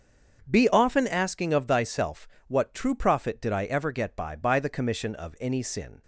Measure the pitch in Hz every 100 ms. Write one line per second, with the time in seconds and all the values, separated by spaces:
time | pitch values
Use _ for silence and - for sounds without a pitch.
0 | _ _ _ _ - 202 247 208 247 277
1 | 233 175 185 - 170 147 127 127 117 -
2 | 90 76 - - _ 131 - - 262 269
3 | 202 143 - - 117 101 101 139 151 123
4 | 104 - 78 76 120 135 139 - 123 110
5 | 110 107 82 76 127 131 117 - 65 50